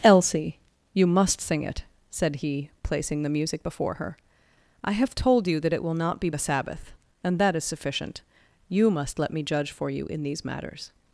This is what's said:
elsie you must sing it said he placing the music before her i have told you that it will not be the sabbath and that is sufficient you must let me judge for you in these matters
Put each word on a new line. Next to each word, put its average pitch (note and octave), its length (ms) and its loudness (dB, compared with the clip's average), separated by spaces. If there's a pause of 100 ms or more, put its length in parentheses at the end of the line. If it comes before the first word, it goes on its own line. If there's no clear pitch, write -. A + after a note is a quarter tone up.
elsie E3+ 540 6 (360)
you F#3+ 120 6
must F3+ 340 4
sing - 220 -2
it - 220 -6 (260)
said D3 280 -2
he C#3+ 340 -4 (120)
placing D3+ 400 -4
the C#3+ 60 -2
music D3+ 360 -4
before - 320 -4
her - 220 -8 (680)
i G3 80 -2
have A#3+ 220 0
told B3 320 2
you D#3+ 140 0
that D#3+ 120 0
it D#3+ 100 -2
will E3 120 -4
not E3 260 -2
be F3 120 0
the D3 60 -6
sabbath - 540 -4 (320)
and F3+ 140 0
that F#3+ 180 2
is D#3 80 -2
sufficient - 580 -6 (460)
you G#3+ 220 4
must D3 300 -2
let D3+ 140 -2
me D#3 100 -2
judge D3 280 -2
for C#3+ 180 -6
you C#3 160 -4
in D3+ 180 -6
these C#3+ 220 -6
matters - 460 -10 (220)